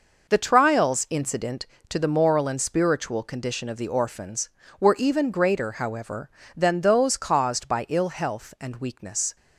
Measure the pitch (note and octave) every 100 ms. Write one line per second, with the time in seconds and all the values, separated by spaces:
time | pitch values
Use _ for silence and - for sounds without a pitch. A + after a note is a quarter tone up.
0 | _ _ _ G#3 - B3 D4 C#4+ C#3+ C3
1 | - D#3 C#3 A#2+ A2+ C3 - _ _ E3
2 | D#3 D#3 D#3+ D#3 C#3 C3+ - D#3+ E3+ D3
3 | - A2+ - B2+ B2 - A#2+ A2+ A2+ B2+
4 | A#2 - F#2+ A2+ - _ - - G3 G3+
5 | C4 C#4+ C#4 F3+ F3+ G3 A2 G#2+ A#2+ A2+
6 | - G#2+ C#3 _ - - F3 F3 F#3 A3+
7 | C4 - - D3+ B2+ A#2+ - A#2+ - E3
8 | F3+ - D#3 A2 - - C3 A#2+ B2+ -
9 | G2 - - - _